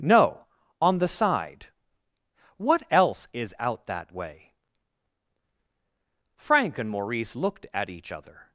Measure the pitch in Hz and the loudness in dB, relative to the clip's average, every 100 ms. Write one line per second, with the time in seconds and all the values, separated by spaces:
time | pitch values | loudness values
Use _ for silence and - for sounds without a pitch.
0 | 147 226 117 - _ _ _ _ 175 185 | 6 6 6 0 _ _ _ _ 0 2
1 | 175 - 208 127 78 69 - _ _ _ | -2 0 0 0 -6 -14 -20 _ _ _
2 | _ _ _ _ _ _ 220 330 - 170 | _ _ _ _ _ _ 0 0 2 4
3 | 170 98 - 120 110 - 120 - - 90 | 4 0 -12 -8 -8 -4 -6 -6 -8 -8
4 | - 92 85 71 _ _ _ _ _ _ | -8 -10 -10 -12 _ _ _ _ _ _
5 | _ _ _ _ _ _ _ _ _ _ | _ _ _ _ _ _ _ _ _ _
6 | _ _ _ _ - 294 208 131 110 101 | _ _ _ _ 2 2 2 -4 -6 -4
7 | 101 120 113 123 190 - - 98 95 87 | -4 -6 -6 -4 -6 -6 -10 -8 -8 -10
8 | - 80 78 - - | -12 -14 -14 -20 -20